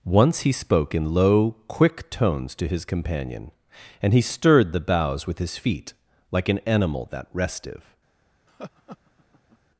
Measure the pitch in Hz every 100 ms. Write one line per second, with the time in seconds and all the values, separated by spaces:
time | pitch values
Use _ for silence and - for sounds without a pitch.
0 | - 98 131 - 143 127 - 87 76 82
1 | 78 85 95 104 110 - - - 160 -
2 | - - 107 71 65 - 82 87 - 90
3 | 82 78 64 58 55 _ _ - - _
4 | 101 123 - - 170 147 92 82 76 85
5 | 78 69 - 85 87 - 127 76 - _
6 | _ _ _ 90 92 98 - 110 90 69
7 | 60 65 - 90 90 - - - _ _
8 | _ _ _ _ _ _ - _ _ 202
9 | _ _ _ _ _ 113 _